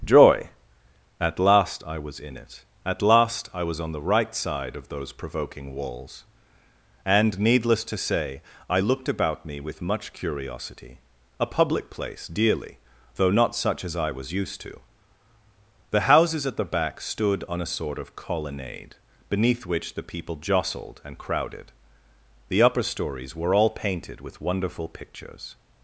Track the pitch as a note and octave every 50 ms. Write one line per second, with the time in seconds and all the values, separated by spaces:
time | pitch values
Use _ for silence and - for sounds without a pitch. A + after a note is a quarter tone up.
0 | - - A#2+ D3 C3+ F#2+ C2+ - - - - _ _ _ _ _ _ _ _ _
1 | _ _ _ _ E2+ E2 - - F#2 G2 G2+ G2+ F#2 - - - - D#2+ D#2+ D#2
2 | D2 D2 C#2 - D2+ D2 C2+ B1 A#1+ - - - _ _ _ _ _ F#2 F#2 -
3 | G#2 G#2+ A2+ A#2 A#2 A2+ - - - - - F2+ F2 E2+ E2 D#2 E2 D#2+ D#2 D2+
4 | D2 F2 G2+ A2+ A#2 A2 - - - F2+ D2+ C#2 C2+ C2 C2+ D2 C2+ _ D2 C#2+
5 | C#2 C2+ - - - D#2 - D#2+ D2+ C#2+ - C#2+ C#2 C#2 C2+ C#2 C#2+ C2 B1 B1
6 | C2+ - - - - _ _ _ _ _ _ _ _ _ _ _ _ _ _ _
7 | _ F#2+ G2 G#2 G#2+ A2 F#2+ F#2+ G#2 A2+ B2 B2 A#2 A#2 A#2 G#2+ - - A2 G2
8 | - - G#2 E2+ D#2 C#2 C2+ C#2 _ - - - - - F2+ F#2+ G2+ G#2+ C3 C3
9 | - C#3 A#2 - F2+ D#2+ D2+ - - D2+ D2 C#2+ C#2+ D2+ D2+ - F2 F2+ G#2 G#2+
10 | - - - - - E2+ D2+ C#2+ C2+ C2 B1 A#1+ - - - - - B1 B1 -
11 | _ _ _ _ _ _ _ _ A#2+ - - - E3 C#3+ D#3+ E3 - - - -
12 | D2 A#1+ G1+ - - - E2 G2+ A2+ A2 F#2+ C#2+ A1 - - _ _ _ _ _
13 | _ _ _ - F#2+ F#2 G2 A#2 A#2 - - - - G#2+ E2+ - - F2 D#2+ E2+
14 | D#2+ D#2 C2+ C2 C2+ C2+ E2+ G2 G2 - - - - - - - - _ _ _
15 | _ _ _ _ _ _ _ _ _ _ _ _ _ _ _ _ _ _ - G#2
16 | G2 G#2 C#3+ D#3 E3+ D#3+ D#3+ D3+ - C3+ - - G2+ F2 - E2+ D#2+ D2+ - -
17 | - - - - A2 G2+ G2 F#2+ - - F2 F2 F2 D#2+ - - E2+ D2+ C#2 C2+
18 | C#2+ - _ - - - F2+ E2 D2+ C#2+ C#2+ C#2 C2 B1 G1+ G1+ G1+ - - _
19 | _ _ _ _ _ _ G2+ G2 A2 B2 A#2+ A#2+ - F2+ F2 E2 - - - -
20 | D#2+ - - - - - E2+ D2 D2+ F#2+ G2 F#2 - - - C2+ G1+ G#1 A#1+ -
21 | - C#2+ C#2+ - - - F2 D2+ C2+ A1+ G#1+ G1+ G1+ - _ _ _ _ _ _
22 | _ _ _ _ _ _ _ _ _ _ F#2+ G2+ A#2 B2 - B2+ A2 - - -
23 | F2 D2+ C#2 B1+ C2 C2 D2+ E2 E2+ F2 F#2+ G#2 A2 A2 - - - G2+ F#2+ E2+
24 | - - A#1+ A1 C2+ C#2 - - C#2+ F2 F#2 F#2+ F2+ F2 - - E2 D#2+ - -
25 | - _ - - - - - - - - - _ _ _ _ _